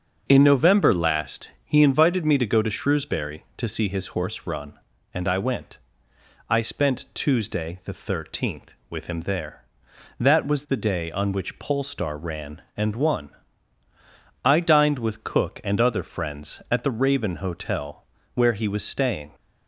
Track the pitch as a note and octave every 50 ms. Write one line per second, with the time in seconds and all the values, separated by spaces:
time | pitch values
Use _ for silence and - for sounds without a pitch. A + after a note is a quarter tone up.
0 | _ _ _ _ _ _ C3+ C3+ C#3+ C#3+ C#3+ B2+ C#3 F3 G3+ G#3 E3 C3+ G2 F2
1 | E2 D#2+ D#2 D2+ D#2 - - - - - - _ _ _ - D3+ D3 C#3 C3 C#3+
2 | D#3+ E3+ F3 F#3 D#3+ D3+ D3+ C3 B2 G2+ A#2 A2 G#2 A2 - - - C#3 D3 D3
3 | C#3 _ - D#2+ D2 D2 D2+ D#2 _ _ _ - - G#2+ - - A2 F#2 F2 F#2+
4 | F2+ - - F2 F2 G2 - - - F2 D#2 D2 D2 D2 D2+ _ _ _ _ _
5 | _ _ _ F#2 F2+ F#2 F#2 F#2+ G#2 B2+ B2+ E2 D2+ _ - - _ _ _ _
6 | _ _ _ _ _ _ _ _ _ _ A2+ A#2 A2+ - - - C#3+ C#3 B2+ A2
7 | - _ _ - - D3+ C3+ A#2+ G#2 - - F#2 D#2+ E2 F2+ F#2 _ - F#2 -
8 | - - G2 E2 D#2+ - - - C3 G#2+ D#2+ C#2+ - - - _ _ _ E2+ D#2+
9 | - - E2+ E2+ D#2+ G2 G2 F2+ D#2 D2 - - _ _ _ _ _ _ _ -
10 | - - - _ A#2 C3 D3+ D#3+ - C#3 D3 C#3 - _ C#3 A#2 G2+ G#2+ F#2+ F2
11 | E2 E2 - F#2+ G2+ G2+ F#2+ G2 F2+ - - _ - - C#3+ C#3+ C3+ - - -
12 | F2 D#2 D2+ D2+ D#2+ E2 D#2 D2+ D2 D2 D2+ D#2+ _ _ _ - G#2+ G#2+ G#2 A#2
13 | C#3+ D#3+ C3+ E2+ C#2+ C#2+ - _ _ _ _ _ _ _ _ _ _ _ _ _
14 | _ - - _ _ _ _ _ - C3 D3 E3+ E3+ E3+ D#3 D3 D3 D3+ D3 B2
15 | A#2 A2+ A2 - _ - - C3 F#2+ E2 - - - G2+ G2+ G2+ A#2 B2 A2+ G2
16 | E2+ - - - E2 D2+ D2 D2 D2+ - - - - _ A#2+ B2 - C#3 A#2 A2
17 | C3 C#3 C#3 C3 A2+ F#2+ E2+ D2+ F#2 F#2 E2+ - - - G#2 D#2+ D2 C#2+ - -
18 | _ _ _ _ _ _ _ B2 A#2+ A#2+ A2 G2+ A2 G#2 G2 G#2 - - - -
19 | C3+ B2+ G2+ D#2 D2 D2+ - _ _ _ _ _ _